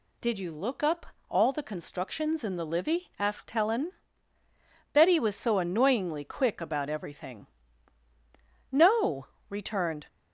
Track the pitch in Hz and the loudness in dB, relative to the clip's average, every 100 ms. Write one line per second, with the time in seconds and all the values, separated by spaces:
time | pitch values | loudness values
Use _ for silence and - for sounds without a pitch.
0 | _ _ 240 196 180 151 196 - 302 339 | _ _ -4 -2 -6 -4 -6 0 -2 -2
1 | - _ _ 180 233 269 - 180 - - | -8 _ _ 2 2 0 -6 -10 -8 -8
2 | 190 - 220 311 208 175 160 165 190 339 | -6 -4 -2 -2 -2 -4 -2 -2 0 -4
3 | - - 208 208 - 233 214 233 330 _ | -4 -4 -4 -4 -4 -2 0 -2 -4 _
4 | _ _ _ _ _ _ _ _ _ 294 | _ _ _ _ _ _ _ _ _ 6
5 | 349 339 226 202 240 202 175 196 269 240 | 6 6 2 -2 0 2 2 4 4 4
6 | 180 151 143 - 254 - 156 151 139 151 | 0 -4 -8 0 0 0 -4 -4 -2 -4
7 | 156 143 139 113 95 _ _ _ _ _ | -6 -10 -12 -12 -16 _ _ _ _ _
8 | _ _ _ _ _ _ _ 269 349 466 | _ _ _ _ _ _ _ 4 6 6
9 | 262 139 135 _ _ 202 202 208 170 151 | 0 -2 -10 _ _ -8 -4 -2 -2 -4
10 | - _ _ | -10 _ _